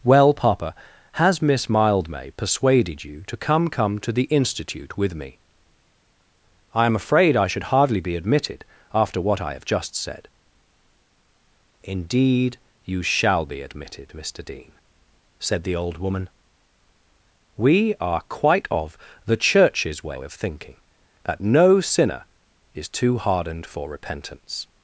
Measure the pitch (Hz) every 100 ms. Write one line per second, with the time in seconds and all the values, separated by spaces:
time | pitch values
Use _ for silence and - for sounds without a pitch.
0 | 123 139 143 147 120 98 82 - - -
1 | _ - 170 175 151 135 - 110 107 98
2 | 80 73 67 - 101 - 135 131 87 73
3 | 73 73 98 - - 156 170 - 107 104
4 | - 117 127 151 127 - 98 - 69 -
5 | 101 82 67 _ _ _ _ _ _ _
6 | _ _ _ _ _ _ _ 113 117 110
7 | - 156 180 117 95 - - 131 143 104
8 | 85 85 90 143 - - - _ _ 107
9 | 107 92 95 95 76 67 - 98 - -
10 | - - - _ _ _ _ _ _ _
11 | _ _ _ _ _ _ _ _ - 95
12 | 87 127 131 127 127 - _ _ - 92
13 | 85 - 110 90 71 69 67 - 73 -
14 | 67 78 - - - 65 - _ _ _
15 | _ _ _ _ - 92 87 87 87 80
16 | 95 95 92 _ _ _ _ _ _ _
17 | _ _ _ _ _ - 120 185 220 -
18 | 87 85 - - 147 185 - 80 78 -
19 | - - - 110 - 196 175 - 80 76
20 | 78 65 67 - 101 76 - - _ _
21 | _ _ - 82 101 135 185 190 175 -
22 | 123 65 - _ _ _ _ 78 - -
23 | 123 123 107 92 82 82 - 76 73 73
24 | - 73 - 64 - - - _